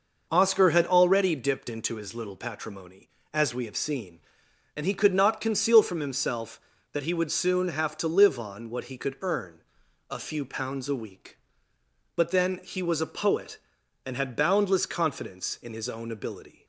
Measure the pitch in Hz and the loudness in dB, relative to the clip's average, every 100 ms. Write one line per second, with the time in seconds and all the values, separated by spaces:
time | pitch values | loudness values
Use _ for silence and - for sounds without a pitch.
0 | _ _ _ 165 190 196 185 165 170 180 | _ _ _ 2 2 6 6 6 4 6
1 | 180 190 190 147 139 135 - 113 - 110 | 6 4 2 0 0 -2 -4 -6 -6 -6
2 | 101 117 107 95 120 104 110 98 90 95 | -8 -8 -8 -8 -10 -8 -10 -10 -14 -18
3 | _ _ _ 156 143 120 113 - - 139 | _ _ _ 0 0 0 -4 -6 -4 -4
4 | 95 85 _ _ _ _ _ - 160 202 | -6 -16 _ _ _ _ _ -4 -2 4
5 | 202 185 202 214 220 208 - 226 220 170 | 4 6 2 2 -2 0 8 6 6 -4
6 | 143 131 143 120 113 - _ _ _ 147 | -4 -2 -2 -4 -6 -14 _ _ _ -4
7 | 139 170 165 - 180 180 180 143 156 - | -2 -2 -2 0 0 0 0 -2 -4 -2
8 | 165 170 202 123 107 98 117 120 117 131 | 0 6 6 4 -8 -8 -6 -6 -6 -6
9 | 139 - 190 147 92 82 _ _ _ _ | -6 -4 -4 -4 -6 -16 _ _ _ _
10 | _ 127 - 156 131 - 135 139 127 135 | _ -12 -6 -6 -6 -6 -4 -4 -2 -4
11 | 107 95 - _ _ _ _ _ _ _ | -4 -12 -20 _ _ _ _ _ _ _
12 | _ - 165 185 185 185 - 190 175 156 | _ -2 2 2 2 -2 -8 -4 -2 0
13 | 156 - 202 135 92 - _ _ _ _ | -2 0 0 0 -2 -18 _ _ _ _
14 | 131 123 131 120 156 202 196 185 - - | -8 -4 -4 0 2 2 2 0 -2 -2
15 | 160 - 113 92 - - 120 110 110 113 | -2 -2 -12 -8 -10 -10 -10 -8 -8 -8
16 | 117 110 120 95 85 - | -8 -6 -6 -8 -14 -20